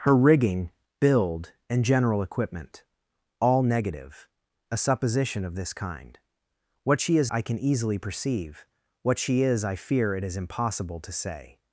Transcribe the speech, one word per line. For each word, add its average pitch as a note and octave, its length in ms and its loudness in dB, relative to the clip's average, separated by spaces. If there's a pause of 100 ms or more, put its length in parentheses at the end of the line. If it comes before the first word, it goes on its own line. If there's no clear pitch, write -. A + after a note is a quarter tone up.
Her C#3 160 6
rigging, B2 540 4 (280)
build, F#2+ 520 2 (180)
and A#2+ 160 2
general A#2 380 2
equipment, F2 640 -8 (540)
all B2+ 220 4
negative G2 640 -2 (440)
a A#2 60 -4
supposition B2 680 -2
of F2 80 -6
this F2+ 200 -8
kind. C2 440 -10 (680)
What C#3 160 2
she E3 180 2
is C3+ 140 2
I A#2 140 0
can A2+ 160 -4
easily A2+ 400 0
perceive, F#2+ 720 -6 (360)
what B2 160 0
she B2+ 220 0
is B2 240 2
I G2 100 -2
fear G#2+ 400 0
it F#2+ 80 -4
is F#2 140 -6
impossible F#2 640 -6
to F2+ 100 -14
say. D2+ 480 -10 (140)